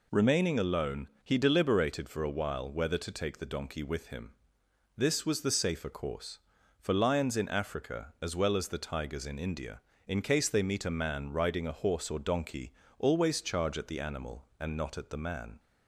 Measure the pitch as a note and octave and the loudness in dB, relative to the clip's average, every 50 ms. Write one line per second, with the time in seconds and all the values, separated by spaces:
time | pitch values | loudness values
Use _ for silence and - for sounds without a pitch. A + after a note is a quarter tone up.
0 | _ _ - G#2 G#2 B2 D3 E3+ F#3 F3+ D#3 A#2+ F#2+ F2+ F2 E2+ D#2 C#2 C#2 C#2+ | _ _ 4 6 6 8 6 6 4 4 2 2 2 4 4 2 2 0 0 -4
1 | C#2+ - _ _ _ - C3 B2+ C3+ C#3 D3 F3 E3+ C#3 A#2 F#2+ D#2+ D2 - - | -6 -8 _ _ _ 0 2 4 4 6 6 6 6 6 6 6 4 2 0 -6
2 | D2 - - D2+ D#2 D2 C#2+ D2+ D#2 D2 C#2 B1+ B1+ C#2 C#2+ D#2+ E2 D#2+ E2+ F2 | -10 -6 -4 -2 -2 0 0 0 0 0 -2 -2 -4 -4 0 0 2 2 0 -2
3 | - - - - E2+ D2+ - - E2 C#2 D2+ C#2 C#2 C#2 - D#2+ D2 C2+ E2 D#2 | -2 -6 -6 -4 -6 -6 -4 -6 -8 -6 -4 -6 -6 -6 -6 -8 -4 -4 -4 -6
4 | - - C#2 A#1+ A1+ A1 - _ _ _ _ _ _ _ _ _ _ _ _ - | -4 -8 -10 -10 -10 -14 -18 _ _ _ _ _ _ _ _ _ _ _ _ 0
5 | A#2+ D#3 D#3 - - D#3 D3+ - - C#3 - - - F#2 E2 - - C#2+ - - | 0 2 2 0 0 0 -2 0 0 0 0 2 2 0 -2 -2 -6 -10 -8 -6
6 | - C#2 A1+ - - - - - _ _ _ _ _ _ _ _ - - F#2+ F#2+ | -6 -6 -6 -6 -10 -14 -14 -16 _ _ _ _ _ _ _ _ -2 2 2 4
7 | A2 B2 C#3 C#3+ C#3 C3 A2+ A2+ G2+ F2+ - G2+ G2+ - - - - - B1+ A1+ | 4 4 4 2 2 2 0 0 -2 0 0 -2 -2 -2 -8 -10 -8 -6 -8 -8
8 | A1+ - - _ - E2+ E2 F2 G2 G2+ G2+ F#2+ F2 - - E2 - - - D#2+ | -8 -12 -10 _ -6 -4 0 2 2 4 4 2 0 -2 -6 -8 -6 -4 -4 -4
9 | D2+ C#2+ D2+ C#2+ C2 C#2+ C#2 C#2 E2 F#2+ F2 - B1+ A1+ G#1+ - _ _ _ _ | -4 -4 -6 -6 -6 -6 -6 -4 -2 -4 -4 -4 -6 -10 -10 -14 _ _ _ _
10 | _ - F#2+ G2+ G2 - C#3 D3+ C#3+ - - G#2+ F#2+ F#2+ G2+ G2 - F#2 E2 E2 | _ -2 -2 -2 2 2 2 2 2 2 2 2 2 2 0 0 0 -2 0 0
11 | D#2+ D#2 D2 C#2+ C#2+ C#2+ C#2 D#2+ E2 F2 F2 F2+ E2 E2 D2+ - - G2+ F2 D#2 | 0 0 -2 -4 -4 -4 0 2 2 2 2 0 -4 -4 -4 0 2 2 2 2
12 | - - D#2 D2+ C#2+ F2+ F2 F2 D#2 - - C#2 B1+ - _ _ - - _ _ | -2 -4 -6 -4 0 0 0 0 -2 -4 -6 -8 -8 -10 _ _ -20 -20 _ _
13 | - C3+ D#3+ E3 E3+ D#3+ D3+ - - - - F2 E2 D#2+ D2+ D#2 C#2+ - D#2+ C#2+ | 2 2 4 4 2 2 2 -2 -4 -2 0 0 0 0 -2 -4 -6 -6 -6 -4
14 | C#2+ D2+ C#2+ C2+ B1+ A#1+ A#1 B1 - _ _ _ - D#2+ D#2 D#2 D#2 C#2+ - D#2 | -4 -4 -4 -6 -8 -8 -10 -12 -16 _ _ _ -4 -4 -2 -2 -4 -4 -4 -10
15 | C#2+ _ - D2 D#2 E2+ F2 C2 A1+ A1+ A1 - _ _ _ _ _ | -8 _ -8 -6 -4 -4 -4 -6 -8 -12 -16 -18 _ _ _ _ _